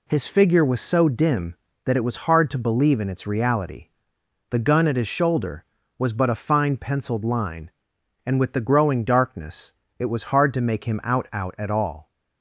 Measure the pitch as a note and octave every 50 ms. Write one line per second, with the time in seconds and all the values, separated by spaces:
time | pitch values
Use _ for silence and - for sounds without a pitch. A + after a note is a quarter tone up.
0 | _ _ D3+ C#3+ - - - G3+ G3 F3 E3+ E3+ D#3 C3 B2+ A#2 - - - E3+
1 | E3+ D#3 B2 G#2+ D#3 E3 C3+ F#2+ E2+ E2+ E2+ _ _ _ _ _ _ C3+ B2+ C3
2 | A2+ B2 A#2+ - - - D#3+ D#3+ D#3+ C3 - B2+ A2 A#2+ A2+ B2 C#3+ D3+ C#3+ A2
3 | G#2 G2 F#2 - - G#2 G#2 G#2+ A#2 B2 A#2+ G#2+ F#2 D#2 - - - _ _ _
4 | _ _ _ _ _ _ _ _ _ _ - A#2+ A2+ C#3 D3+ D#3 E3 D#3 C3 B2
5 | A2+ - - - F3 E3+ E3+ D3 G2+ E2+ D2+ D#2 _ _ _ _ _ _ _ _
6 | B2+ B2 G#2+ A2 C3 A#2+ A2+ - - - D3+ D3 D3 C#3+ C#3 B2 - - C#3 C#3
7 | - - A#2+ G#2+ G#2 A#2 A#2+ A#2+ G#2+ E2+ E2 E2 D#2+ E2 _ _ _ _ _ _
8 | _ _ _ _ _ C3 C3 C3 C3 B2 - C3+ A2+ G#2 C#3 D3 D#3 D3 C3+ A#2+
9 | A2 B2 B2 B2+ B2+ - _ F2+ D#2 D2+ - - - - _ _ _ _ _ _
10 | B2 A2+ A#2 A2+ - - - C#3 C#3+ C#3+ A#2+ C3 B2 A#2 A2+ G#2 - A#2+ G#2+ G#2+
11 | - A#2+ B2 C3 - - - G#2 F#2 F#2 - - G#2+ G2 G#2 A2 G#2 F2 D2 D2+
12 | - _ _ _ _ _ _ _